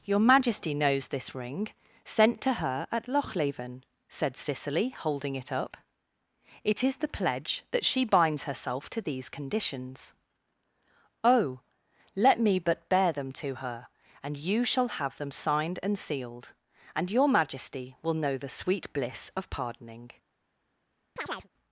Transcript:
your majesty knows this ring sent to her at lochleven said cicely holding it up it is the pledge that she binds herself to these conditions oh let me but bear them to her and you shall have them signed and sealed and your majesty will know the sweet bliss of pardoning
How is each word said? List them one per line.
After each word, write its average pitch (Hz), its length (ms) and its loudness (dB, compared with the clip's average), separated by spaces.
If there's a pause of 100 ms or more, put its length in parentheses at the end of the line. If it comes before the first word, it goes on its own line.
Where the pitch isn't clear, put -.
your 202 160 2
majesty 240 540 4
knows 143 360 2
this - 260 -4
ring 135 340 -6 (340)
sent - 380 4
to 262 120 2
her 143 380 -2
at 226 160 -4
lochleven 143 760 -2 (240)
said 139 280 -2
cicely 151 540 -2
holding 143 460 -2
it 131 160 -8
up 135 260 -4 (880)
it 208 200 2
is 262 140 0
the - 160 -4
pledge 139 560 -2
that - 160 0
she - 180 2
binds 165 400 4
herself 135 480 -4
to 233 100 -4
these 131 280 -4
conditions 131 880 -4 (1080)
oh 202 360 4 (560)
let 233 240 6
me 202 200 4
but - 300 -2
bear 185 240 4
them 135 180 -4
to 135 240 -6
her 123 320 -8 (360)
and 147 120 -4
you 190 300 0
shall 247 320 0
have 139 220 -4
them 143 160 -4
signed 156 500 0
and 202 160 0
sealed 123 540 -6 (420)
and 175 160 -2
your 254 160 4
majesty 135 720 0
will 165 140 -2
know 143 220 0
the 131 120 -6
sweet - 440 -2
bliss - 420 -4
of - 160 -6
pardoning 120 640 -8 (1600)